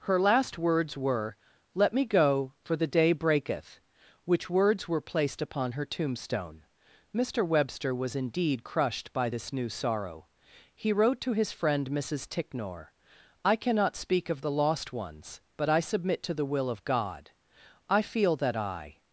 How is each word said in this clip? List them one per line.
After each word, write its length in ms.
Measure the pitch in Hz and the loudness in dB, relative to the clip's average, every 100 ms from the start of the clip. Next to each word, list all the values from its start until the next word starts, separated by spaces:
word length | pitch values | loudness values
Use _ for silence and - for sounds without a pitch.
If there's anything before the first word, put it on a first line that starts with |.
Her 140 | - 185 | 2 4
last 380 | 196 240 262 - | 6 4 2 -2
words 400 | 165 165 160 139 | 2 2 0 -2
were, 380 | 131 120 110 - _ _ _ | 0 0 -2 -8 _ _ _
"Let 180 | 185 202 | 0 2
me 120 | 254 | 2
go, 480 | 240 190 147 139 135 _ | 2 4 4 4 -2 _
for 120 | - | -4
the 120 | 160 160 | -2 2
day 240 | 165 160 | 4 4
breaketh," 680 | 160 160 151 - 101 - - _ _ - _ | 4 2 2 0 -6 -8 -20 _ _ -20 _
which 240 | - 175 - | -2 0 2
words 380 | 180 202 208 - | 2 4 2 0
were 140 | 160 | -4
placed 420 | - 165 147 - | -2 0 0 -2
upon 300 | 151 143 127 | -6 -2 -4
her 120 | 123 | -4
tombstone. 800 | 143 - 151 123 - 110 85 78 _ _ _ _ _ | -6 -2 -2 -2 -2 -4 -4 -14 _ _ _ _ _
Mister 320 | 214 254 - | -4 -2 0
Webster 480 | 175 160 135 - 139 | 2 2 2 -2 -4
was 220 | 127 127 | -2 -2
indeed 480 | 139 131 180 165 127 | -4 -4 -2 0 -2
crushed 500 | - 170 135 - - | -2 0 0 -2 -8
by 160 | 131 120 | -2 -2
this 240 | 117 - | -2 -6
new 180 | 135 117 | -6 -4
sorrow. 600 | - 127 110 95 80 _ _ _ - _ | -4 -2 -2 -4 -12 _ _ _ -20 _
He 200 | _ 214 | _ -2
wrote 260 | 202 220 254 | 2 2 2
to 120 | 262 | -2
his 180 | 214 214 | 0 -2
friend 400 | - 156 143 131 | 0 0 0 0
Missus 360 | 143 139 143 - | -2 -2 -6 -4
Ticknor, 680 | - - 127 101 87 78 _ _ - _ _ | -6 -6 -6 -8 -8 -14 _ _ -20 _ _
"I 140 | 190 220 | 0 2
cannot 400 | 247 214 196 - | 2 2 2 -2
speak 320 | - 180 - | -2 -2 0
of 120 | 143 | -4
the 120 | 147 | -2
lost 400 | 143 147 156 - | 0 0 0 -6
ones; 480 | 123 90 78 - - _ - | -8 -8 -10 -18 -20 _ -4
but 120 | 151 | 2
I 120 | 156 | 2
submit 420 | 160 202 180 175 | 2 -2 0 -2
to 120 | - | -2
the 100 | 156 | -4
will 240 | 139 139 131 | -2 0 -2
of 160 | 110 | -4
God. 460 | - 123 104 78 71 _ _ _ - _ - | -2 0 -2 -8 -16 _ _ _ -20 _ 0
I 120 | 202 | 0
feel 360 | 208 226 190 156 | 2 2 2 4
that 180 | 131 | 0
I 460 | 117 101 90 76 - _ | 0 -4 -6 -10 -18 _